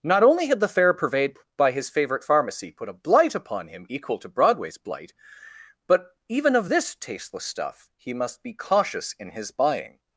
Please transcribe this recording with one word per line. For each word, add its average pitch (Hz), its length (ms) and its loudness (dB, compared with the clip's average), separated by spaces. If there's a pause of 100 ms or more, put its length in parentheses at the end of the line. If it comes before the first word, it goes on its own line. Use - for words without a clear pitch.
Not 190 200 4
only 311 240 6
had 262 120 0
the 202 80 2
fare 180 260 4
purveyed 139 440 -2 (200)
by 135 140 4
his 131 200 -6
favourite 135 320 -2
pharmacy 131 500 0
put - 160 -12
a 95 60 -12
blight 208 420 2
upon 98 320 -8
him 85 220 -16
equal 123 300 -4
to 95 100 -14
Broadway's 120 480 0
blight, 80 340 -12 (760)
but 180 240 2 (180)
even 269 260 2
of 202 160 0
this 320 260 0
tasteless - 500 -12
stuff - 500 -10
he - 180 -10
must 123 300 -8
be 117 100 -12
cautious - 640 -2
in 95 140 -14
his 107 200 -12
buying. 127 480 -2 (160)